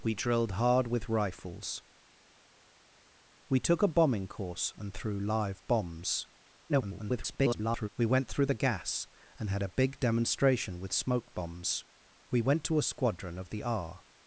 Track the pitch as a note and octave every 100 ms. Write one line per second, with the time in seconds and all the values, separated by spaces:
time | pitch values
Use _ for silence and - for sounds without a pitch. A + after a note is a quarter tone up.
0 | A2+ G#2+ B2 A#2 A#2 F#2+ B2 B2+ A#2+ A#2
1 | - A2 G2+ F#2+ F2+ F#2 - - - -
2 | _ - _ - _ _ _ _ _ -
3 | _ _ _ _ - C3 - E3+ F#3+ D#3
4 | D#3 G#2+ F#2+ - F#2 F2 - - G#2 -
5 | A2 G2+ G2+ A2 G2+ F#2+ - A#2 F2+ E2
6 | - - - _ _ - - C#3 G2+ -
7 | G#2+ A#2+ - - C3+ A2+ A2 A#2 G#2+ -
8 | A2+ C3 C3 - C#3 B2 C3 F#2+ - -
9 | - - - - G#2 G2 G2 - C3+ C3+
10 | B2 A2+ A#2 - C#3 B2+ - F2+ F#2+ -
11 | - B2 - - E2+ E2+ F2 - - -
12 | - _ _ B2 A#2 D#3 - D#3 - -
13 | B2 F#2+ F#2 F2 F#2+ G#2+ A#2+ A2 E2 E2+
14 | - _